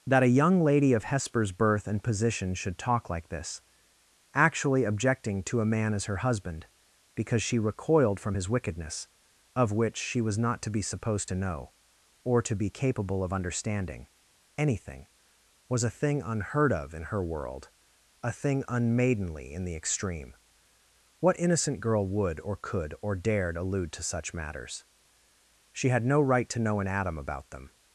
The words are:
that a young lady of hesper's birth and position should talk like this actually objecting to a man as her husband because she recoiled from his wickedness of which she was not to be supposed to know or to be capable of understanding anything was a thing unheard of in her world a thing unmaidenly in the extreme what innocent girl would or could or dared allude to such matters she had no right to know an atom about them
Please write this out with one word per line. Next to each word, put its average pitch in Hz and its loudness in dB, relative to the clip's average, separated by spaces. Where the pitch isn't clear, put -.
that 131 6
a 123 8
young 175 6
lady 143 6
of 110 2
hesper's 117 0
birth 107 2
and 101 -2
position 104 0
should 90 -6
talk 120 -2
like 85 -6
this - -10
actually 139 4
objecting 107 0
to 117 0
a 107 2
man 110 2
as 101 -2
her 101 -2
husband 92 -2
because 113 0
she 120 0
recoiled 107 2
from 101 -4
his 95 -2
wickedness 87 -4
of 120 2
which 110 0
she - -2
was 107 0
not 117 0
to - -6
be 104 -2
supposed 104 -4
to 92 -4
know 90 -4
or 120 4
to 117 -4
be 101 -2
capable 98 -2
of 90 -4
understanding 90 -4
anything 98 -2
was 123 0
a 113 2
thing 147 0
unheard 113 2
of 76 -2
in 82 -8
her 98 -2
world 67 -6
a 117 -2
thing 139 -2
unmaidenly 117 0
in 90 -8
the 85 -6
extreme 78 -6
what 175 2
innocent 165 2
girl 107 2
would 95 0
or 98 -6
could 80 -4
or 104 -2
dared 92 0
allude 92 -2
to - -12
such - -6
matters 76 -10
she - 0
had 120 2
no 139 4
right 127 2
to - -4
know 107 0
an 98 -2
atom 92 -2
about 71 -10
them 67 -16